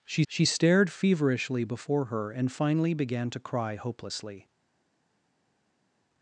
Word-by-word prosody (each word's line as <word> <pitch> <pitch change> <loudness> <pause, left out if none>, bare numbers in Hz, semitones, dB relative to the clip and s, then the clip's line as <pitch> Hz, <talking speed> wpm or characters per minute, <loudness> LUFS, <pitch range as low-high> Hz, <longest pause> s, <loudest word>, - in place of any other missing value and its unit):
She 160 - +1
she 165 +2 +1
stared 175 +3 +5
feverishly 140 -10 +1
before 135 +4 -2
her, 110 -3 -5
and 125 +3 -3
finally 160 +3 +1
began 125 -5 -3
to - - -8
cry 110 -4 -4
hopelessly. 100 -3 -9
130 Hz, 115 wpm, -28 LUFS, 115-155 Hz, -, stared